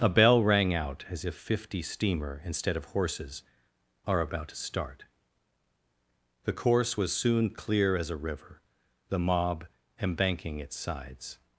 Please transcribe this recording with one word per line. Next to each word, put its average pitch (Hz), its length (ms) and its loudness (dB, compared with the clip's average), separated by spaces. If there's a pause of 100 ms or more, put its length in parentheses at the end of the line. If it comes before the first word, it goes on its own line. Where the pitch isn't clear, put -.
A 107 60 6
bell 110 340 8
rang 101 300 4
out 76 380 -2
as 87 120 -6
if 87 120 -4
fifty - 500 -4
steamer, 76 640 -2
instead 87 320 -2
of 76 80 -6
horses, 85 580 -4 (640)
are 92 140 2
about 76 280 -4
to - 60 -18
start. - 500 -8 (1400)
The 101 100 -2
course 120 460 2
was 92 180 -2
soon 117 340 0
clear 101 460 0
as 82 160 -4
a 80 60 -4
river, 76 440 -8 (480)
the 92 120 -2
mob 87 460 0 (360)
embanking 87 560 -2
its 73 160 -12
sides. 69 640 -10 (200)